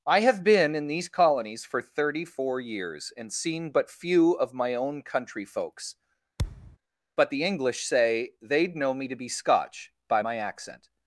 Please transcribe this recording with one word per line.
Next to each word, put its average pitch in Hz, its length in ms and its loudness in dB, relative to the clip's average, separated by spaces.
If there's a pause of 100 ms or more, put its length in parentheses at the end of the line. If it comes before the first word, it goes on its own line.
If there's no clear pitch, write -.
"I 180 160 4
have 220 220 4
been 175 300 6
in 147 140 -4
these 165 200 -4
colonies 123 560 2
for - 160 -4
thirty 147 460 -2
four 131 340 -4
years, 95 560 -8
and 113 160 -14
seen 165 380 -4
but 139 180 2
few 170 440 4
of 127 200 0
my 123 220 -2
own 139 300 -4
country 117 420 -4
folks; - 500 -8 (1200)
but 147 160 2
the 143 140 -2
English 143 400 -2
say 117 560 0
they'd 156 360 0
know 135 180 -2
me 135 140 -8
to 127 80 -8
be 123 120 -12
Scotch - 640 0 (160)
by 107 140 2
my 113 160 -2
accent." 98 540 -10 (180)